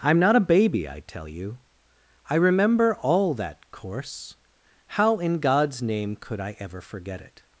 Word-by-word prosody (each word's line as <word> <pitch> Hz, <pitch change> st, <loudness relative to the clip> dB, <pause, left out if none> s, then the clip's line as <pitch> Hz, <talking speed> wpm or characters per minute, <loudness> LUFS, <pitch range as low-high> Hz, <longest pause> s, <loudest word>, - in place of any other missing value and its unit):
I'm 150 Hz, +3 st, +4 dB
not 185 Hz, +7 st, +5 dB
a 245 Hz, -, +6 dB
baby, 180 Hz, -, +2 dB
I 75 Hz, +1 st, -14 dB
tell 80 Hz, -, -14 dB
you! 95 Hz, +10 st, -11 dB, 0.7 s
I 145 Hz, -, -2 dB
remember 205 Hz, +6 st, +3 dB
all 175 Hz, +3 st, +2 dB
that, 105 Hz, -6 st, -10 dB
course. -, -, -11 dB, 0.5 s
How, 220 Hz, +1 st, +1 dB
in 170 Hz, 0 st, -1 dB
God's 140 Hz, -3 st, 0 dB
name, 105 Hz, -2 st, -4 dB
could 110 Hz, 0 st, -10 dB
I 100 Hz, +1 st, -8 dB
ever 95 Hz, -2 st, -12 dB
forget 95 Hz, 0 st, -12 dB
it? -, -, -24 dB
140 Hz, 165 wpm, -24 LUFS, -, 0.7 s, a